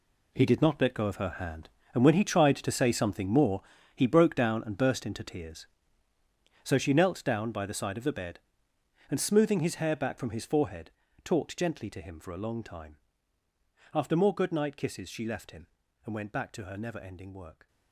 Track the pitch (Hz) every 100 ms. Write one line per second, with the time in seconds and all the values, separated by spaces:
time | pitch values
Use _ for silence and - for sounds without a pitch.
0 | _ _ _ - 131 117 156 147 127 -
1 | 104 - 98 - 87 80 - _ _ -
2 | 135 165 208 185 147 139 - - 127 113
3 | 113 95 95 123 127 95 - - _ -
4 | 123 156 170 - 117 113 110 101 131 123
5 | 107 101 110 95 80 78 - _ _ _
6 | _ _ _ _ _ _ - 135 147 139
7 | 185 - - 107 113 110 98 - 107 104
8 | 139 101 87 85 _ _ _ _ _ _
9 | _ 139 - 208 214 202 170 - 160 156
10 | 131 - 120 113 - 151 117 87 82 _
11 | _ _ - 165 - - 175 156 104 98
12 | 92 82 92 87 110 117 104 85 78 76
13 | _ _ _ _ _ _ _ _ - 156
14 | 143 170 202 190 185 160 147 - 135 -
15 | 92 - 113 104 - 82 78 _ _ _
16 | - 107 104 139 113 - 92 98 117 113
17 | 95 90 95 95 82 - _ _ _